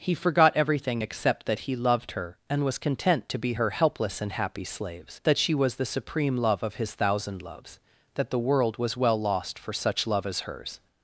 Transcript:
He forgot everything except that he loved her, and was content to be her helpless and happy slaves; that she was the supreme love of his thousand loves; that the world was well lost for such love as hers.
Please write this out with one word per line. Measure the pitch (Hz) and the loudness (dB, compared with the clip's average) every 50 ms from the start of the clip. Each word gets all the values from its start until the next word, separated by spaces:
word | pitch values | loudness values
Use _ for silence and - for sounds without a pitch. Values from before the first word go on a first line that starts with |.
| - | 0
He | - 175 | -2 -2
forgot | - - 180 143 170 160 160 - | 0 0 0 6 6 6 6 6
everything | 151 151 147 151 139 - 131 120 117 | 4 2 2 0 0 0 -2 -2 -2
except | 110 - - - - 131 - - - | -4 -6 -8 0 0 0 0 2 0
that | - 110 - - | -2 -2 -2 0
he | - 131 | -4 -4
loved | 120 120 123 120 117 - - - | 0 2 2 2 2 0 -6 -8
her, | 104 90 87 90 _ _ _ | -6 -8 -8 -12 _ _ _
and | 143 143 143 | -2 0 0
was | 135 123 - | 0 -2 -2
content | - 147 139 - - 185 170 123 - | -2 -2 -2 2 2 2 2 2 0
to | - - | -6 -6
be | 120 117 127 117 | -4 -2 -2 0
her | 120 117 104 | 0 0 -2
helpless | - - 165 151 - - 113 101 - - | 2 2 2 2 2 0 -4 -4 -2 -4
and | 110 101 | -6 -6
happy | - - 104 92 _ 98 92 | -2 -4 -4 -4 _ -8 -10
slaves; | - - - 107 90 85 87 78 - - - | -10 -8 -10 -10 -10 -10 -12 -14 -18 -20 -2
that | _ 156 147 | _ 2 2
she | - - - 156 | 2 2 0 2
was | 139 135 131 - | 2 2 0 2
the | - 135 | -2 -6
supreme | - - 135 - - - 160 147 139 131 | -2 -2 -6 -6 -4 -2 0 0 0 0
love | 123 120 113 104 92 - | 2 2 2 2 2 -2
of | 107 - | -6 -4
his | - 117 107 - | -4 -6 -6 -2
thousand | - 107 101 101 104 - 104 98 92 | 0 2 2 2 0 -2 -6 -8 -8
loves; | 85 85 76 - - - - _ _ _ _ _ _ _ _ | -10 -12 -14 -14 -18 -20 -20 _ _ _ _ _ _ _ _
that | - 135 - | -6 -4 0
the | - | 0
world | 123 117 127 143 135 123 113 110 | 0 2 2 2 4 2 2 0
was | - 120 113 - | -2 -4 -4 0
well | 123 127 117 113 | 2 2 2 2
lost | 110 107 104 98 92 87 - - | 2 2 0 0 0 -2 -6 -14
for | - - - | -10 -10 -8
such | 101 - - 113 101 - - | -8 -2 -2 0 0 0 -2
love | 113 104 101 92 | 0 0 0 0
as | 101 92 - | -2 -6 -6
hers. | - - 73 60 55 - - - _ _ _ _ | -6 -8 -10 -10 -12 -14 -14 -16 _ _ _ _